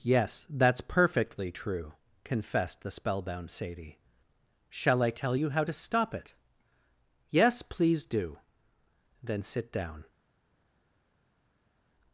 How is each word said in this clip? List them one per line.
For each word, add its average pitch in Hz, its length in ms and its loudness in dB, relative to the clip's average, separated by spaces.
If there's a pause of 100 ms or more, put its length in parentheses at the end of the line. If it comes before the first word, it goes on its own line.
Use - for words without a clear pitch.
"Yes, 120 460 2
that's 127 320 4
perfectly 113 680 2
true," 85 420 -4 (300)
confessed 107 640 -2
the 98 80 -6
spellbound 90 600 -4
Sadie. 82 480 -10 (680)
"Shall 123 340 2
I 117 80 2
tell 127 240 -2
you 143 160 0
how 151 160 0
to 156 100 -2
stop 226 400 -2
it?" - 220 -12 (960)
"Yes, 226 340 4
please 165 420 2
do." 87 340 -4 (840)
"Then 110 180 -4
sit - 300 -6
down." 80 340 -6 (2000)